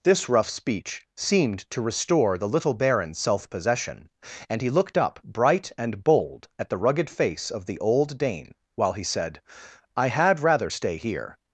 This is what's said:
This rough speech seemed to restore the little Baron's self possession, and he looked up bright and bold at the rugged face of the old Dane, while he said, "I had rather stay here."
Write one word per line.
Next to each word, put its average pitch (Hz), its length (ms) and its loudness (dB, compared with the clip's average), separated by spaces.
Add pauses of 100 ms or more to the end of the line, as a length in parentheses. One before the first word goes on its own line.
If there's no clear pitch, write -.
This - 240 4
rough 113 220 4
speech - 560 -4 (100)
seemed 131 540 0
to - 100 -6
restore 113 600 2
the 101 100 -2
little 147 240 0
Baron's 107 460 0
self 101 320 0
possession, 92 580 -2 (400)
and 113 100 -2
he 123 120 0
looked 185 260 2
up 139 260 0
bright 135 540 0
and 110 260 -4
bold 95 440 2 (100)
at - 140 -6
the 104 60 -2
rugged 143 300 0
face - 440 -4
of 98 160 -8
the 98 100 -6
old 135 400 0
Dane, 104 360 -4 (200)
while 98 200 0
he 98 100 -6
said, 85 380 -4 (540)
"I 127 120 0
had 160 320 2
rather 147 320 2
stay 90 260 -2
here." 78 420 -6 (160)